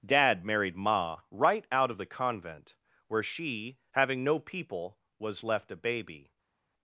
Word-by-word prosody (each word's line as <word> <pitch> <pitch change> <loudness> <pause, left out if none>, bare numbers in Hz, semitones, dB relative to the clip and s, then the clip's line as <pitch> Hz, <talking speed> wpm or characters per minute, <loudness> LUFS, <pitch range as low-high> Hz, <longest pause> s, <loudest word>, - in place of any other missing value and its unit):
Dad 135 -10 +6
married 105 -4 +1
ma 95 -5 +1
right 215 +1 +3
out 130 -1 +4
of 115 - -7
the - - -7
convent, 100 - -5 0.3
where 110 -1 0
she, 125 -4 -4
having 135 -1 +3
no 150 +2 +4
people, 110 - -8 0.2
was 105 -1 -6
left 110 -2 -1
a - - -9
baby. 85 -12 -5
110 Hz, 150 wpm, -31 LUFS, 95-130 Hz, 0.3 s, Dad